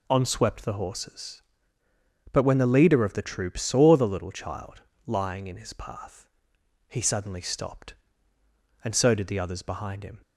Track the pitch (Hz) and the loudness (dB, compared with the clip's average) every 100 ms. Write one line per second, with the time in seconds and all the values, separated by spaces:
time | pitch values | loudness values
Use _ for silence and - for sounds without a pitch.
0 | _ 131 127 - 110 - - 101 90 107 | _ 2 2 2 2 0 -8 -6 -6 -6
1 | - - - - _ _ _ _ _ _ | -12 -14 -18 -18 _ _ _ _ _ _
2 | _ _ - 147 135 135 127 131 170 143 | _ _ 0 2 4 4 4 6 8 6
3 | 104 - - - 90 - - 123 156 156 | 2 -2 -8 -8 -8 -6 -2 6 8 8
4 | 113 92 87 - - 71 - - _ _ | 4 -2 -8 -12 -10 -12 -14 -20 _ _
5 | - 107 95 92 95 98 110 - - - | -6 -4 -4 -8 -12 -14 -14 -14 -14 -14
6 | - - _ _ _ _ _ _ _ 127 | -18 -20 _ _ _ _ _ _ _ -6
7 | - 107 101 90 - - 92 - - - | -2 -4 -6 -10 -8 -8 -10 -12 -20 -20
8 | _ _ _ _ _ _ _ _ 117 - | _ _ _ _ _ _ _ _ -4 2
9 | 127 107 95 98 90 87 - 95 104 98 | 2 2 -2 -4 -6 -8 -8 -8 -8 -10
10 | 98 113 _ | -14 -18 _